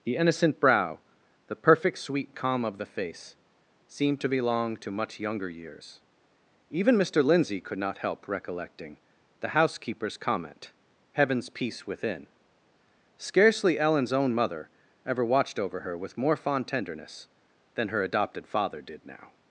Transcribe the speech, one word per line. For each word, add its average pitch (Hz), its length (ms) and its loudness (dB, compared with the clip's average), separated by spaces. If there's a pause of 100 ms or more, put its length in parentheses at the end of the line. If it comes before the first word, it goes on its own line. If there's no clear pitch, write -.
The 120 140 -2
innocent 165 420 4
brow, 101 380 4 (480)
the 107 100 -8
perfect 160 440 4
sweet 139 340 -4
calm 127 320 0
of 101 140 -4
the 101 80 -6
face, - 480 -8 (500)
seemed 143 360 0
to 139 80 -2
belong 117 480 -2
to - 120 -10
much 104 300 -6
younger 107 280 -4
years. 82 520 -14 (720)
Even 202 260 4
Mister 170 240 2
Lindsay 131 400 4
could - 160 -8
not 98 220 -4
help - 280 -6
recollecting 87 720 -8 (440)
the 107 80 -4
housekeeper's 139 680 -2
comment 87 540 -6 (400)
"Heaven's 131 400 0
peace - 340 -6
within;" 90 400 -6 (920)
scarcely 196 600 4
Ellen's 143 360 2
own 135 200 2
mother 90 380 -2 (340)
ever 127 180 -2
watched 127 360 0
over 90 220 -4
her 90 140 -6
with 87 220 -8
more 139 180 2
fond 139 320 -4
tenderness 87 600 -8 (480)
than 110 140 -2
her 104 120 -2
adopted 95 460 -2
father 92 340 -4
did 76 240 -16
now. - 280 -20 (180)